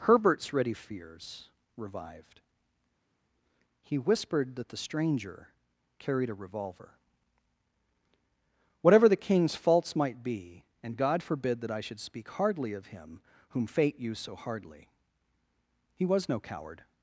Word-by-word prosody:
Herbert's 225 -2 +5
ready 125 -5 0
fears 85 -6 -14 0.3
revived; - - -13 1.4
he 145 - -5
whispered 145 - 0
that 125 -1 -9
the - - -14
stranger 150 - -3 0.5
carried 130 -3 -2
a 110 - -6
revolver. 100 -1 -11 1.8
Whatever 215 +7 +10
the 195 - +5
king's 180 -5 +2
faults 170 0 +3
might 135 -5 -1
be 95 -8 -8 0.2
and 115 0 -10
God 140 +6 +1
forbid 130 -8 -3
that 115 - -6
I 110 0 -4
should 110 0 -10
speak 110 0 -11
hardly 160 - -2
of 100 -2 -12
him - - -18 0.3
whom 120 -3 -2
fate 145 +6 0
used 115 -3 -6
so - - -10
hardly 95 -10 -11 1.1
he 185 - -3
was 190 0 +1
no 115 - -1
coward. - - -13
125 Hz, 130 wpm, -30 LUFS, 110-165 Hz, 1.8 s, Whatever